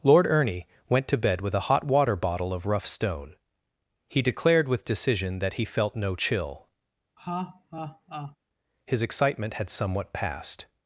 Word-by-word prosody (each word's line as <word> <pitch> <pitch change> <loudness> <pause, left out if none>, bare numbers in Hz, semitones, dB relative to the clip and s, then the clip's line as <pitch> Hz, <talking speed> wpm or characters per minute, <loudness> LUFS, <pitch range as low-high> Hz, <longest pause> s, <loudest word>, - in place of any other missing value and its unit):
Lord 155 +5 +8
Ernie 115 - +1 0.2
went 130 +2 +2
to - - +3
bed 95 -4 0
with 100 -1 -4
a 100 -3 -1
hot - - +3
water 140 -4 +3
bottle 90 0 -3
of 90 +1 -7
rough 105 0 -1
stone. 85 -11 -1 0.7
He 135 -2 +1
declared 160 +5 +3
with 125 -2 -2
decision 100 -4 0
that 95 0 -3
he 115 - -3
felt 105 0 -2
no 100 -4 -3
chill. 90 - -2 2.2
His 125 -4 0
excitement 115 -3 +1
had 105 -4 -5
somewhat 100 +1 0
passed. - - -3
105 Hz, 150 wpm, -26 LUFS, 95-130 Hz, 2.2 s, Lord